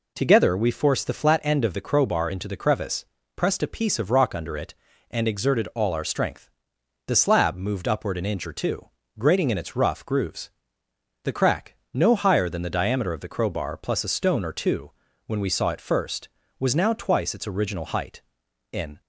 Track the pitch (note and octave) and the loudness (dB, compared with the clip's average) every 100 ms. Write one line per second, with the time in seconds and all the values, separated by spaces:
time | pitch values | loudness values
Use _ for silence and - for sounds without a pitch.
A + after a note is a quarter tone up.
0 | _ - C3+ A3 A#2 F#2 A#2+ - D3 C3 | _ -4 6 6 6 4 0 2 2 2
1 | - - D3+ D#3+ D3 D3+ A2+ F2+ - D3 | -2 0 2 2 2 2 0 -2 0 2
2 | B2 E2+ E2 F#2 G2 G2 C#3+ A2+ D2+ - | 2 2 0 -2 -6 -2 0 0 -2 -8
3 | - _ _ - F#3 - D#3 - A3 - | -10 _ _ -2 0 0 -4 -2 -2 -2
4 | G2 B2+ B2+ F2 D#2 D2+ D#2+ - _ _ | 2 2 2 0 -6 -6 -8 -14 _ _
5 | _ A#2 A2+ G2+ A#2+ B2+ F#2+ A#2 G#2 D#2+ | _ -2 0 0 0 0 -2 -2 0 0
6 | D#2+ - G2+ - _ _ _ _ _ _ | -4 -4 -4 -6 _ _ _ _ _ _
7 | - B2 - G#3 F2+ F2+ G2 G2+ G#2 G#2+ | -2 0 4 4 4 0 -4 -2 -2 -2
8 | G#2 F2+ G2 G2 E2+ - F3+ G2 - _ | -2 -2 -2 -4 -6 -4 -4 -4 -10 _
9 | _ - B2+ F#3+ D3 F#2+ E2 A#2+ G#2+ D2+ | _ 0 2 4 2 -2 -4 0 0 0
10 | - C#3 F2+ - - _ _ _ _ _ | -4 -2 -2 -6 -16 _ _ _ _ _
11 | _ _ - - F#3 D#2+ - _ _ B2 | _ _ -8 2 2 2 -6 _ _ 0
12 | F#3 A3+ G3 C#3 F2+ E2+ F2 F2 G2 C3 | 2 4 4 4 2 -2 -2 0 0 0
13 | G2 D#2+ - - A2 E2+ C#2+ D#2+ - A2 | -2 -4 -6 -2 -2 0 -6 -6 -4 -4
14 | G#2 - F#3+ C#3 E2+ - F#3+ G2 C#2 _ | -4 -2 0 0 -2 -2 -2 -2 -6 _
15 | _ _ - G#2+ G2 - F#2 E2+ - C#3 | _ _ -4 -2 0 0 0 -2 -2 -2
16 | D#2+ - - _ _ _ C3 C3+ G3+ A3 | -2 -10 -12 _ _ _ 0 2 0 -2
17 | - D3 F2 G2+ - F#2 G2+ G2 D#2 G#2 | 0 0 0 -6 -4 -2 -2 -2 -4 -4
18 | C#2 - _ _ _ _ _ G#2 D#2 D2+ | -6 -14 _ _ _ _ _ -6 -6 -8